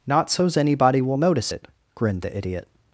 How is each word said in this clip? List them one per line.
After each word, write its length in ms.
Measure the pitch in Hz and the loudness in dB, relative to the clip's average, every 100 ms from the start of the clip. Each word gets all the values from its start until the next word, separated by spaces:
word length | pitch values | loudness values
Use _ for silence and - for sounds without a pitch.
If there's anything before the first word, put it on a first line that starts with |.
| - | 0
"Not 220 | 143 165 | 0 0
so's 280 | - 180 156 | 0 0 2
anybody 440 | 147 139 127 135 | 2 4 4 4
will 160 | 131 135 | 0 0
notice 380 | 175 147 - | 0 0 -4
it," 180 | 90 - _ _ | -10 -14 _ _
grinned 260 | - 110 95 | -2 -2 -2
the 160 | 90 98 | -6 -8
Idiot. 300 | 92 90 - _ _ | -6 -8 -10 _ _